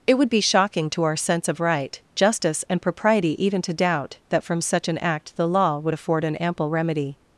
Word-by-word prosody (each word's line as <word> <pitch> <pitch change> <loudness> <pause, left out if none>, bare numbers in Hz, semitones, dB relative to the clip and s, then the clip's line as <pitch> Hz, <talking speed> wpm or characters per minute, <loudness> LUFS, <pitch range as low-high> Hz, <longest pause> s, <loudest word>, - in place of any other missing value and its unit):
It 255 - +7
would 280 -1 +3
be 225 -3 +3
shocking 190 -5 +3
to 170 - -1
our 155 -1 +1
sense 170 +2 0
of 170 -3 -2
right, 165 -5 -1
justice 190 -7 +2
and 180 -1 -1
propriety 180 -2 +1
even 200 -1 +1
to 175 - -4
doubt 165 -5 -1
that 165 - +1
from 170 -1 -3
such 175 +1 0
an 170 -2 -1
act 155 -1 -3
the 170 -2 0
law 175 -4 +2
would 160 +1 -2
afford 160 +1 -1
an 155 -1 -2
ample 170 -3 -2
remedy. 155 -4 -2
170 Hz, 220 wpm, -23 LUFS, 160-185 Hz, -, It